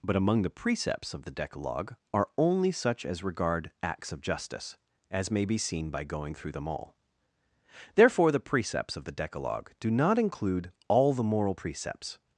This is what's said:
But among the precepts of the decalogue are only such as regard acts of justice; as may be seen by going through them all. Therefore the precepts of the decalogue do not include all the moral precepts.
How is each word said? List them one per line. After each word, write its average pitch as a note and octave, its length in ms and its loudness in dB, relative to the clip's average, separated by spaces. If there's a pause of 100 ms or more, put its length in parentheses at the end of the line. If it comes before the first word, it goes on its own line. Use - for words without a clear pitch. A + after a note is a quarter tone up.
But G2+ 120 0
among G#2 260 4
the F2+ 80 0
precepts - 640 -4
of D2 100 -10
the - 80 -12
decalogue C#2+ 640 -6 (180)
are G2+ 240 2
only F#3 340 2
such - 340 -2
as F2 180 -4
regard E2+ 480 -2 (120)
acts - 280 -6
of C#2+ 100 -10
justice; - 560 -6 (320)
as F#2+ 200 -2
may G2+ 160 2
be A2 120 0
seen D#2+ 320 -4
by D2 140 -4
going D2+ 300 -6
through D2+ 200 -8
them D2 140 -6
all. - 280 -8 (1000)
Therefore G3 360 8
the C#3 80 2
precepts - 580 -2
of D2+ 60 -10
the C#2+ 80 -8
decalogue C2+ 680 -6
do A2+ 120 0
not D#3 260 4
include F#2+ 540 0 (160)
all C3+ 260 6
the B2+ 100 0
moral G#2+ 320 2
precepts. - 680 -8 (200)